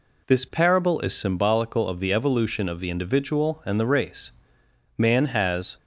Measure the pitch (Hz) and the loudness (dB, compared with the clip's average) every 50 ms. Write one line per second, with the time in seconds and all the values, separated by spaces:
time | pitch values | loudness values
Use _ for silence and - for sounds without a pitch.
0 | _ _ _ _ _ - 131 123 - - - - 165 175 185 185 175 175 170 - | _ _ _ _ _ 2 2 2 2 -4 0 2 2 4 4 2 2 0 0 0
1 | - 95 - - - 101 95 90 101 104 110 113 117 110 - 117 104 92 90 87 | -2 -4 -4 -2 -2 -2 0 2 2 2 2 2 0 0 -2 -2 -2 -2 -2 -2
2 | 95 92 95 110 123 143 131 120 113 104 - - 101 90 85 85 92 90 87 87 | -2 0 0 0 0 0 0 0 0 -2 -2 -4 -4 -4 -4 -4 -6 -4 -4 -4
3 | 90 92 120 139 139 - 151 147 151 156 156 - - - 101 107 113 120 143 139 | -2 0 0 -2 0 0 -2 -2 0 -2 -4 -6 -6 -2 -2 0 0 0 0 -2
4 | 92 - - - - - - - _ _ _ _ _ _ _ _ _ _ _ - | -2 -4 -8 -12 -14 -14 -16 -20 _ _ _ _ _ _ _ _ _ _ _ 0
5 | 113 113 117 127 147 143 120 113 98 90 90 90 92 - - _ _ | 2 4 4 2 2 0 0 -2 0 0 -2 -2 -4 -6 -8 _ _